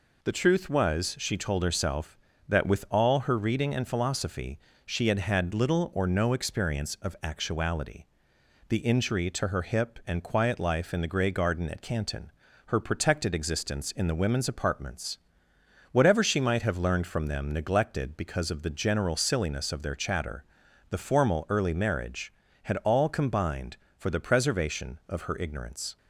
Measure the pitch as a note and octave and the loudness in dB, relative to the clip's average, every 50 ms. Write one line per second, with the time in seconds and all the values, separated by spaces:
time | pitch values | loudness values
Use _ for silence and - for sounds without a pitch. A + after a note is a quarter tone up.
0 | _ _ _ _ _ B2+ - - - F3+ F3+ F#3+ F#3 - C#3+ D3 A#2 E2 D#2 E2 | _ _ _ _ _ -4 -4 4 6 6 6 6 2 0 2 2 4 4 2 2
1 | F2+ - - - - - A2 F2+ - - G2+ F#2 F2+ F2 E2 - - D#2 C2+ D2+ | 0 -2 -4 -6 -4 -4 -4 -4 -2 -2 0 2 2 2 0 0 0 0 0 -2
2 | D2+ - - _ _ _ _ _ _ - G2+ F#2+ - F#2 G2 - - - - G#2 | -4 -8 -14 _ _ _ _ _ _ 2 2 4 4 4 2 2 0 0 2 4
3 | A2+ A#2+ C3+ C#3+ B2 - B2+ A2+ G2+ A2 A#2+ C3 C#3+ C#3+ C#3+ C3 B2 - - A#2 | 4 4 4 2 2 0 0 0 2 0 0 0 -2 -2 -2 -4 -4 -2 -2 -2
4 | A#2+ C3+ C#3 - - - - - B1 B1+ C#2 - _ _ _ _ _ - - - | 0 -2 -2 -2 -4 -6 -6 -6 -8 -8 -10 -12 _ _ _ _ _ -8 -2 0
5 | A#2 A2 G#2 G2 F2 G2+ G#2 F#2+ F2 F2 G2+ G#2+ B2 C3 D#3+ E3+ F3 - - F#2+ | 2 2 2 2 0 2 2 2 2 0 0 0 2 2 2 2 0 0 0 0
6 | F#2+ F2+ F2+ G2 A2 A#2+ B2+ C3 - - - A#2 G2 E2 D2 C#2+ D2+ - - _ | 2 2 4 4 4 2 2 0 -2 -4 -2 0 0 0 0 -2 -4 -6 -8 _
7 | - F#2+ - - - D#2+ D#2 - - - E2+ D#2 D#2+ E2 E2+ D#2+ C#2+ - - - | -8 -8 -8 -6 -8 -8 -6 -6 -4 -4 -2 0 0 0 0 -2 -4 -6 -10 -16
8 | - _ _ _ _ _ _ _ _ _ _ _ - _ A#2 G#2+ - A#2+ A#2 B2+ | -20 _ _ _ _ _ _ _ _ _ _ _ -4 _ -2 0 2 2 2 2
9 | A#2+ - A#2 F#2 F2 F#2 - - - F#2+ G#2 F#2 E2+ - - A2 A#2 - - - | 2 2 0 0 0 0 -2 -2 -2 0 0 -2 -2 0 0 0 0 0 -6 -14
10 | - - F2 F2 - - - A2 A2+ A#2+ B2 - F#2+ E2+ E2 E2 F2 - - F2 | -6 -4 -4 -4 -4 0 0 2 2 2 0 0 0 0 0 0 -2 -2 -2 -2
11 | E2 D#2+ F2+ F#2+ F#2 G2 F#2 F#2+ F2 F2 E2+ E2 F2 D2+ - - - - B2 A2+ | -2 0 0 2 2 2 2 2 2 2 2 0 -2 -4 -6 -8 -6 -4 -4 -2
12 | G#2 - - - - - _ _ _ _ - - _ - - A2 - - G#2+ - | -2 -4 -6 -8 -12 -16 _ _ _ _ -20 -20 _ 0 0 0 0 0 -2 2
13 | - D#3 D3+ D3+ - G#2 E2+ E2 D#2 D#2+ D#2+ - - - C#2+ C#2+ - - - - | 2 2 2 2 0 -2 -2 -2 -2 -2 -4 -4 -4 -6 -6 -6 -6 -6 -4 -2
14 | F#2+ E2+ D#2+ D#2+ F#2+ G#2 A#2+ C3 B2 - - - - F#2+ - - C2+ B1+ A#1+ - | 0 0 2 2 2 2 2 0 -2 -4 -6 -2 -2 -2 -2 -2 -8 -12 -12 -10
15 | - - - _ _ _ _ _ _ _ _ _ _ _ _ - - _ - B2 | -10 -10 -10 _ _ _ _ _ _ _ _ _ _ _ _ -20 -20 _ 4 6
16 | C3 F3 G3+ A#3 G#3 - - D3+ C3 A#2+ A#2 A#2 A2 A2+ F2+ F2+ F2+ F2+ F2+ F2+ | 8 8 6 6 4 2 2 2 2 2 0 2 0 0 0 2 2 2 2 2
17 | F2 - - E2+ D#2 C#2+ D2 C#2+ C#2+ D2 D2+ D#2 D2+ - F#2 G2+ A2+ - - - | 0 0 -2 -2 -2 -2 -2 -2 -2 -2 -4 -4 -2 2 2 2 2 2 -4 -6
18 | C2+ C2+ D#2 - E2 - - F#2 E2 - F2 D2 D2 E2 D2+ - - G#2+ G#2+ G#2+ | -6 -6 -6 -10 -10 -6 -4 -4 -2 -2 -6 -4 -6 -6 -6 -2 0 0 2 2
19 | G2+ F2 D#2+ - - - C#3+ B2+ G2 D#2+ C#2+ C#2 - - E2+ C#2+ D2 D2 C#2+ - | 0 0 0 -2 0 0 0 0 0 -2 -4 -4 -6 -6 -6 -6 -6 -6 -6 -6
20 | - - G2 E2 C#2+ A#1 G#1 - - _ _ _ _ _ _ _ _ _ G#2 F#2 | -4 -4 -2 -2 -4 -6 -8 -12 -14 _ _ _ _ _ _ _ _ _ -8 -8
21 | - - C3 C#3+ C#3+ A2 E2+ D#2 D#2+ - G2+ G#2+ F#2+ F2 D#2+ E2+ G2+ A2 E2+ B1+ | -2 2 2 4 4 4 2 0 0 0 0 0 2 0 0 0 0 0 -2 -2
22 | A#1 A#1+ B1 - - - _ _ _ _ _ _ _ - G#2 - - G#2+ A2+ C3 | -6 -8 -10 -12 -12 -14 _ _ _ _ _ _ _ -4 -4 -2 0 2 2 2
23 | D3+ D#3 - - D3 B2+ G#2+ G#2+ F#2 D#2+ C#2+ C2+ B1+ C2 - _ _ _ _ _ | 2 0 0 -2 -2 0 0 0 0 0 -2 -4 -8 -10 -14 _ _ _ _ _
24 | - G2 E2 E2 - - B2 B2+ A#2+ D3+ A2+ F#2 D#2+ D#2 - - - B1+ B1+ - | -4 -2 -2 -2 2 2 2 4 4 2 0 0 -2 -2 -4 -6 -8 -10 -12 -14
25 | _ - F#2+ E2 - - E2+ - F2+ D#2 D2 C#2 A#1+ A#1 - - - - - _ | _ -8 -8 -8 -4 -6 -4 -4 -4 -6 -6 -8 -10 -10 -10 -10 -10 -10 -10 _
26 | _ | _